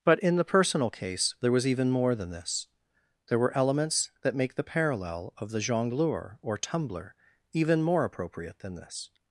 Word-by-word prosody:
But 165 -2 +7
in 175 -3 +3
the 175 - +4
personal 185 - +4
case 95 -2 -1
there 120 -1 +3
was 125 +1 +3
even 130 0 +2
more 125 -1 +3
than 95 -5 -8
this; 85 0 -4 0.6
there 120 - +2
were 125 +3 +1
elements 145 +4 +2
that 135 -2 0
make 130 -1 -1
the 145 - -2
parallel 110 - -2
of 105 -1 -9
the 110 - -2
Jongleur 120 +3 -1
or 105 -2 -4
Tumbler 140 - -5 0.4
even 160 0 +3
more 170 -1 +3
appropriate 85 -6 -8
than 95 -3 -11
this. 80 - -11
125 Hz, 180 wpm, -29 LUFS, 105-155 Hz, 0.6 s, But